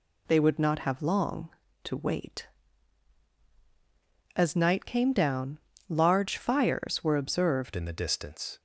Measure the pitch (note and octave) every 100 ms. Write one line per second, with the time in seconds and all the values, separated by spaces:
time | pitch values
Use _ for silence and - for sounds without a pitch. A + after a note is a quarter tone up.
0 | _ _ - D#3+ D3+ D3+ D3+ D#3 - C3
1 | D#3 G3 E3+ - E3 _ _ _ - C#3
2 | D3 E3 - - - _ _ _ _ _
3 | _ _ _ _ _ _ _ _ _ _
4 | _ _ _ - F3 F3 E3+ F#3+ - A#3+
5 | B3+ B3+ D3 C3 C3 D3+ _ _ - D#3
6 | E3 F#3+ G3 - - C4+ F#3+ - - -
7 | D#3 D3 C#3 - F3+ C3 C3 F#2 E2+ E2
8 | E2 - D2 - - -